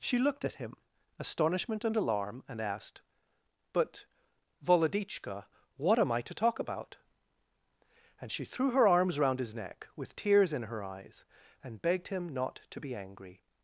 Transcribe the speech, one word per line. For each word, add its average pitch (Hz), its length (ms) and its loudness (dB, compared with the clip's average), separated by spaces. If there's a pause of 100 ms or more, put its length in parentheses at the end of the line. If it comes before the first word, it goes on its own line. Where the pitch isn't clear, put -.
She - 140 0
looked 262 260 0
at - 120 -4
him 113 180 -8 (460)
astonishment 180 680 0
and 220 100 0
alarm, 110 520 0
and 117 120 -8
asked: 107 420 -6 (720)
"But, - 340 0 (580)
Volodichka, 160 840 0 (320)
what 180 220 4
am 175 120 4
I 117 100 0
to - 120 -12
talk 226 240 0
about?" - 400 -8 (1200)
And 117 120 -10
she - 120 -4
threw 254 280 -2
her 240 160 6
arms 180 320 4
round 131 180 4
his 117 160 -4
neck, 104 420 -10
with - 200 -10
tears 202 380 4
in 123 100 -4
her 107 200 -6
eyes, 95 400 -10 (400)
and 113 180 -10
begged 180 260 0
him 180 200 -4
not 131 340 -4 (100)
to 135 100 -10
be 135 140 -6
angry. 95 480 -12 (220)